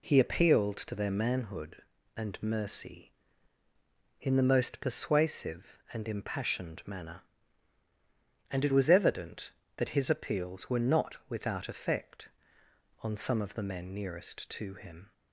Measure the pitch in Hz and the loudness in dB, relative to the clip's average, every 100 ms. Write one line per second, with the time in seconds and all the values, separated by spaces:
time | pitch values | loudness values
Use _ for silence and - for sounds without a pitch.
0 | - 139 120 - 170 127 104 101 - 101 | 6 6 6 4 6 6 4 -2 -6 -2
1 | 101 98 113 127 101 92 78 - _ _ | 0 0 2 0 -2 -8 -8 -14 _ _
2 | _ - 110 95 110 110 104 - - - | _ -6 -6 -4 -2 -2 -2 -4 -6 -14
3 | - _ _ _ _ _ _ _ _ _ | -20 _ _ _ _ _ _ _ _ _
4 | _ _ 135 131 131 131 123 - 131 - | _ _ 0 4 6 4 2 -4 -4 -4
5 | - 147 156 - 85 85 - - - 113 | 2 2 2 -2 -6 -8 -16 -20 -10 -8
6 | 107 104 - - 120 - 87 80 - 95 | -4 -6 -4 -6 -4 -4 -6 -10 -10 -8
7 | 82 85 _ _ _ _ _ _ _ _ | -8 -12 _ _ _ _ _ _ _ _
8 | _ _ _ _ _ 135 139 135 135 190 | _ _ _ _ _ 0 4 4 8 8
9 | 180 - 85 87 - _ _ - 120 139 | 6 0 -10 -12 -16 _ _ -6 -2 0
10 | 135 151 - 101 90 95 - 123 120 151 | 0 -2 0 -2 -2 -8 -2 0 2 2
11 | - - _ 113 113 95 - - - 123 | 0 -10 _ -6 -4 -4 -6 -8 -2 -4
12 | - - - _ _ _ _ _ _ _ | -4 -20 -20 _ _ _ _ _ _ _
13 | 110 107 - 117 101 - 101 90 90 98 | -6 -2 0 0 -2 -6 -6 -6 -6 -6
14 | 98 85 - - - - 101 98 90 82 | -6 -8 -10 -12 -12 -8 -8 -10 -14 -16
15 | 98 _ _ | -20 _ _